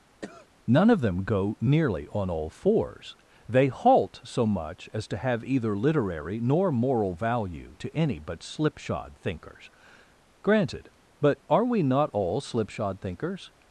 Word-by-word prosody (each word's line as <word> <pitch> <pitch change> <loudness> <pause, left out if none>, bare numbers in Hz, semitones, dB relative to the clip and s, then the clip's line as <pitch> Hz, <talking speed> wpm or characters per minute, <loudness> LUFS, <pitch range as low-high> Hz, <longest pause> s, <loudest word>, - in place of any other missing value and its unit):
None 150 - +7
of 240 - +6
them 95 -4 -1
go 100 0 -1
nearly 145 +6 +2
on 105 -4 -3
all 80 -2 -4
fours, - - -1 0.4
they 130 +2 +5
halt 250 - +4
so 120 0 -1
much 95 -8 -4
as 110 0 -6
to - - -6
have 120 -3 -2
either 115 -5 -1
literary 100 - -1
nor 150 +11 +2
moral 115 -7 +1
value 100 - -4
to - - -10
any 150 - 0
but 75 - -11
slipshod 155 -1 -4
thinkers. - - -10 0.7
Granted, 200 - +1 0.3
but 145 -1 +3
are 220 - +5
we 235 -6 +2
not 140 +2 +2
all 105 +7 -1
slipshod 105 -5 -4
thinkers? 155 - -8
120 Hz, 145 wpm, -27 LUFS, 100-150 Hz, 0.7 s, None